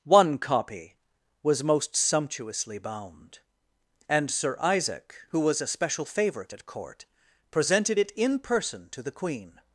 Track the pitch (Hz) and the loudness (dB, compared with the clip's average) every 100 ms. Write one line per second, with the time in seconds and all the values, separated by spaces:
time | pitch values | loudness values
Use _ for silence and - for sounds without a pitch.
0 | 143 202 175 139 - 127 - 98 82 _ | 8 8 8 0 0 0 0 -12 -14 _
1 | _ _ _ _ 151 135 151 151 - - | _ _ _ _ 0 0 2 2 2 -2
2 | - 156 143 - 110 110 113 104 104 107 | 2 0 -2 -8 -8 -8 -8 -8 -8 -10
3 | 98 73 78 - _ _ _ _ _ _ | -12 -18 -20 -20 _ _ _ _ _ _
4 | - 151 143 - 143 - 170 190 147 82 | 0 0 0 -2 -2 -2 0 0 -2 -6
5 | _ - - 165 156 147 139 - 165 - | _ -20 -4 0 2 0 -4 -4 -4 -4
6 | 143 - 208 120 92 101 - 113 82 - | -4 -2 -2 -2 -12 -16 -14 -12 -12 -16
7 | - _ _ _ _ 160 143 196 214 202 | -20 _ _ _ _ 0 4 2 4 0
8 | 202 - 240 269 - 233 - 98 87 - | 0 0 0 0 0 -2 -2 -10 -16 -10
9 | 127 - 185 127 90 85 _ | -10 -6 -6 -6 -10 -20 _